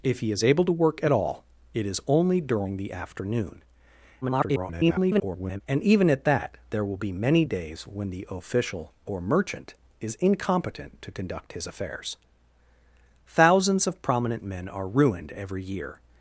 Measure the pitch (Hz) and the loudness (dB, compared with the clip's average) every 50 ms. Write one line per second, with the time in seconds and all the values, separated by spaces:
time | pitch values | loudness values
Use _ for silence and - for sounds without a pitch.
0 | - 135 120 - 120 107 104 90 107 123 143 165 180 180 175 165 165 160 151 - | 0 0 -2 0 -2 -2 0 4 4 4 6 4 4 2 2 2 2 2 2 2
1 | - 151 143 107 90 - - - _ _ - - - - - 117 104 101 95 - | 2 2 2 2 2 0 -4 -6 _ _ -20 -20 -20 -8 -6 -4 -4 -2 -4 -4
2 | - - 139 160 175 185 185 180 156 127 123 104 98 95 98 95 98 101 92 90 | 0 2 4 4 4 4 2 0 0 0 -2 -2 -2 -4 -4 -6 -6 -8 -8 -10
3 | 80 - - - 98 98 113 120 101 - - - _ _ _ _ _ _ _ _ | -10 -10 -10 -8 -6 -4 -2 -2 -2 -4 -8 -16 _ _ _ _ _ _ _ _
4 | - - - _ 131 131 131 131 143 - 143 - 92 - 82 85 160 170 175 180 | -20 -20 -12 _ -4 -2 0 0 2 0 0 -2 -2 -6 -2 2 2 2 4 4
5 | 185 185 208 202 196 98 87 90 92 92 92 101 - - 135 143 - 202 220 202 | 2 2 2 2 0 0 -6 -4 -4 -4 -4 -6 -4 -2 -2 0 4 4 6 6
6 | 190 165 139 131 - 151 143 120 - - - - - - - 107 104 101 98 92 | 6 4 4 4 2 2 2 2 0 -6 -12 -16 -10 -6 -4 -2 -2 -2 -4 -4
7 | 113 101 90 92 110 131 160 170 160 123 104 92 82 78 78 - - - 95 101 | -4 -4 -4 -2 0 2 4 4 2 2 -2 -6 -6 -8 -12 -14 -14 -12 -8 -6
8 | 104 98 90 90 98 - 95 90 - - - 123 120 - - 87 78 - _ _ | -6 -6 -6 -8 -8 -8 -10 -10 -8 -2 0 0 0 0 -6 -10 -10 -12 _ _
9 | _ - 101 90 85 98 135 185 202 - - - - - - _ _ _ _ _ | _ -8 -8 -6 -2 0 2 2 0 -2 -8 -12 -14 -18 -20 _ _ _ _ _
10 | - 110 113 - 175 190 202 190 - - 185 180 170 - - - - 82 - - | -8 -8 -4 0 2 2 2 2 0 0 0 0 0 -4 -8 -10 -14 -14 -16 -16
11 | - - - - 95 87 92 78 _ _ - 90 - 87 - - 101 78 60 - | -16 -12 -8 -8 -6 -6 -8 -10 _ _ -12 -10 -10 -10 -8 -8 -8 -6 -6 -10
12 | - - - _ _ _ _ _ _ _ _ _ _ _ _ _ _ _ _ _ | -10 -12 -12 _ _ _ _ _ _ _ _ _ _ _ _ _ _ _ _ _
13 | _ _ _ _ _ - - - 160 165 185 190 185 196 196 190 - 190 165 _ | _ _ _ _ _ -2 4 6 8 8 8 4 4 2 2 2 0 -2 -4 _
14 | - - 127 123 120 117 117 107 104 98 95 90 90 92 98 98 95 92 104 135 | -2 0 0 2 0 -2 -2 -4 -6 -8 -8 -8 -8 -8 -8 -6 -6 0 4 4
15 | 147 131 95 85 76 76 - 95 101 92 95 95 92 92 98 92 71 65 - - | 4 4 2 -2 -8 -12 -10 -10 -8 -8 -8 -8 -6 -6 -6 -6 -6 -8 -12 -16
16 | _ _ _ _ | _ _ _ _